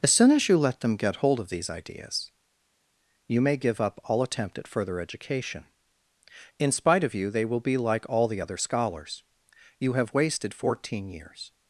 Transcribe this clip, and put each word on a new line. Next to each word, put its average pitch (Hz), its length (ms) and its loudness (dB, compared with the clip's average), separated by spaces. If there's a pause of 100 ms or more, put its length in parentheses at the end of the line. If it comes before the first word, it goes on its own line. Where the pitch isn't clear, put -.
As - 80 4
soon 247 200 8
as 294 180 4
you 185 80 6
let 139 220 2
them 113 160 0
get 101 220 0
hold 139 220 2
of 95 100 -8
these 87 200 -6
ideas, - 640 -10 (960)
you 120 120 2
may 143 160 2
give 127 220 -2
up 104 260 -2
all 110 160 0
attempt 113 380 -4
at - 80 -12
further 95 320 -4
education; - 680 -8 (920)
in 139 140 2
spite 170 320 4
of 117 100 -4
you 101 160 -2
they 110 140 0
will 117 160 -2
be 131 160 0
like 113 320 0
all 117 180 2
the 107 140 -4
other 90 180 -6
scholars 104 680 -4 (540)
you 131 140 0
have 123 220 0
wasted 143 400 -2
fourteen 110 560 -4
years. 78 420 -16 (200)